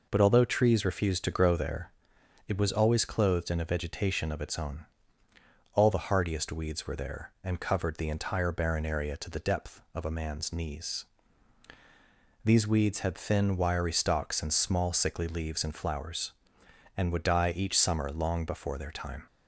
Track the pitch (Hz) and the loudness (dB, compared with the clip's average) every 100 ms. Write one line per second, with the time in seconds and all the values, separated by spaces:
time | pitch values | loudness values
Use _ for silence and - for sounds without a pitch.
0 | _ 101 104 120 123 - 123 113 95 - | _ 4 6 6 4 4 4 4 2 0
1 | 101 92 - 87 90 85 78 78 85 _ | 0 0 -2 4 4 4 0 -4 -8 _
2 | _ _ _ _ - 101 101 - 110 117 | _ _ _ _ -6 0 0 4 4 4
3 | - - 101 90 - 85 82 87 85 - | 0 2 4 2 0 -2 0 -2 -2 -2
4 | 98 - 78 76 73 - 73 69 - _ | -2 0 -4 -4 -6 -4 -6 -6 -12 _
5 | _ _ _ _ _ _ _ - 107 92 | _ _ _ _ _ _ _ 4 4 4
6 | - 95 85 76 - 82 78 73 - 71 | 2 2 2 -2 -4 -4 -4 -6 -6 -6
7 | 67 71 - _ 95 90 - 98 85 - | -6 -8 -12 _ -6 -4 -2 0 0 -2
8 | 78 78 - 95 87 82 82 80 78 78 | -4 -4 -4 0 0 0 0 0 0 -2
9 | 73 71 - 78 - 87 - - _ 87 | -4 -6 -8 -4 -2 -2 -4 -20 _ -8
10 | 80 80 78 76 - 85 80 73 - - | -4 -4 -4 -6 -6 -6 -6 -8 -8 -10
11 | - _ _ _ _ _ - - - - | -12 _ _ _ _ _ -20 -20 -20 -20
12 | _ _ _ _ 107 113 107 110 107 - | _ _ _ _ 4 4 6 2 2 0
13 | 95 92 - 104 101 92 87 87 87 - | -6 -6 0 2 2 2 2 2 0 0
14 | - 78 - - 80 - - 90 87 - | 0 0 -2 -6 -2 -2 0 0 0 0
15 | - - 82 82 78 78 78 - 85 73 | -2 -2 -4 -4 -4 -4 -6 -4 -4 -4
16 | 82 80 - _ _ _ - - - - | -6 -8 -10 _ _ _ -20 -20 -12 -2
17 | 90 85 90 87 87 87 98 - - 80 | 0 0 2 2 2 0 0 2 2 0
18 | 71 76 80 85 80 80 73 69 69 - | -4 -2 -2 -2 -4 -6 -6 -6 -8 -10
19 | 69 67 - _ | -10 -12 -14 _